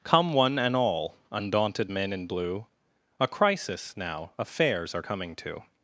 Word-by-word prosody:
Come 165 0 +5
one 135 0 +5
and 125 -1 +3
all, 125 -2 +1 0.2
undaunted 105 -1 0
men 95 0 -2
in 90 -2 -5
blue, 90 +5 -4 0.5
A 130 - +4
crisis, 200 +5 +1
now, - - -6
affairs 85 -1 0
are 85 - -3
coming 90 -5 -6
to! - - -9
105 Hz, 155 wpm, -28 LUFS, 95-130 Hz, 0.5 s, Come